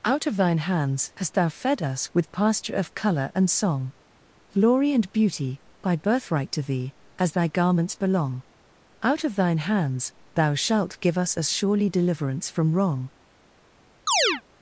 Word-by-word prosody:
Out 270 Hz, +8 st, +1 dB
of 300 Hz, -, -1 dB
thine 180 Hz, -4 st, +2 dB
hands 150 Hz, -5 st, -1 dB
hast 190 Hz, -5 st, -3 dB
thou 180 Hz, -4 st, +3 dB
fed 260 Hz, -, -2 dB
us 130 Hz, -2 st, -2 dB
with 170 Hz, -3 st, 0 dB
pasture 215 Hz, +3 st, 0 dB
of 185 Hz, -, -3 dB
colour 165 Hz, -11 st, -1 dB
and 190 Hz, 0 st, +4 dB
song; 140 Hz, -9 st, +1 dB, 0.6 s
Glory 250 Hz, +8 st, +4 dB
and 220 Hz, -7 st, +1 dB
beauty 150 Hz, -12 st, -1 dB, 0.2 s
by 180 Hz, -2 st, +1 dB
birthright 165 Hz, -, -1 dB
to 150 Hz, -, -1 dB
thee 130 Hz, -1 st, -5 dB, 0.2 s
as 180 Hz, -4 st, +2 dB
thy 175 Hz, -2 st, +1 dB
garments 175 Hz, +2 st, +1 dB
belong; 165 Hz, -10 st, -1 dB, 0.6 s
Out 280 Hz, +7 st, +1 dB
of 300 Hz, -10 st, -2 dB
thine 175 Hz, -5 st, +2 dB
hands 150 Hz, -9 st, -1 dB, 0.2 s
thou 155 Hz, -3 st, +3 dB
shalt 205 Hz, +5 st, 0 dB
give 180 Hz, -1 st, +1 dB
us 180 Hz, -1 st, +1 dB
as 165 Hz, -3 st, +1 dB
surely 205 Hz, 0 st, +2 dB
deliverance 170 Hz, -4 st, -1 dB
from 160 Hz, -2 st, +1 dB
wrong. 155 Hz, -9 st, -1 dB
175 Hz, 155 wpm, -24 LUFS, 150-205 Hz, 0.6 s, and